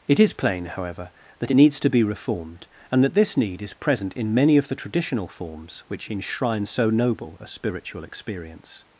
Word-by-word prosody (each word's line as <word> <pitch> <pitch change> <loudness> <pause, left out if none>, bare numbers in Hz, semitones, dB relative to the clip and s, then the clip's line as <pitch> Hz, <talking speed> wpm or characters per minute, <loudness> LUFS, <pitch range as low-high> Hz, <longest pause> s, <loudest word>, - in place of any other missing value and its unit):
It 140 - +4
is 215 -1 +7
plain, 90 -2 -2
however, 90 0 -9 0.3
that - - -3
it 135 - +3
needs 145 +2 +7
to 140 - +2
be 120 -3 +4
reformed, 85 -5 -6 0.2
and 130 0 +5
that 135 - +1
this 210 +1 +3
need 100 -3 -1
is 100 - -9
present 110 -10 -2
in 110 -2 -3
many 145 +4 +6
of 140 -1 +1
the 135 - -4
traditional 135 - -3
forms 80 -2 -13
which - - -9
enshrine 110 +1 -3
so 115 +1 0
noble 115 +1 -1
a - - -15
spiritual - - -7
experience. 80 -6 -11
110 Hz, 195 wpm, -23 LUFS, 90-135 Hz, 0.3 s, is